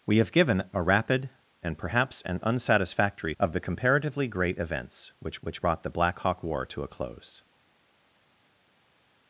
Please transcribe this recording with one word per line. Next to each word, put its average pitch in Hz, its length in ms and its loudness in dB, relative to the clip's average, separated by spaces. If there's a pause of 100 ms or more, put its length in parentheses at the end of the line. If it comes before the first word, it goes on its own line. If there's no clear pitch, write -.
We 107 120 4
have 110 140 4
given 127 320 4 (100)
a 98 80 0
rapid 117 480 2 (320)
and 80 160 -4
perhaps 120 460 -2
an 87 180 -2
unsatisfactory 101 1000 0
of 87 120 0
the 87 80 0
comparatively 135 680 0
great 92 280 0
events 80 640 -6
which - 220 -8
which - 220 -8
brought 82 240 0
the 78 60 -4
Black 87 280 0
Hawk - 240 -2
War 73 240 -4
to - 160 -8
a 65 60 -6
close. - 560 -12 (1900)